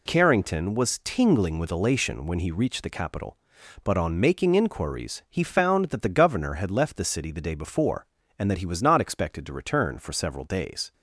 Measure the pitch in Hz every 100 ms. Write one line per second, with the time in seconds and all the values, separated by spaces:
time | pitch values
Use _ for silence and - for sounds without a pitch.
0 | - 160 180 113 - 80 90 110 123 -
1 | - - 240 135 87 80 82 85 110 135
2 | - 57 76 87 87 80 123 - 98 -
3 | 85 - - _ _ _ - - - 92
4 | 82 85 131 180 185 185 226 - 78 62
5 | 58 - _ - 170 - 180 190 185 120
6 | 104 90 170 107 73 78 95 104 151 -
7 | 90 82 78 78 80 76 76 - 139 53
8 | - _ _ - 101 92 90 87 135 160
9 | - - 82 - 73 67 - 147 90 58
10 | - 78 85 67 65 95 67 - - _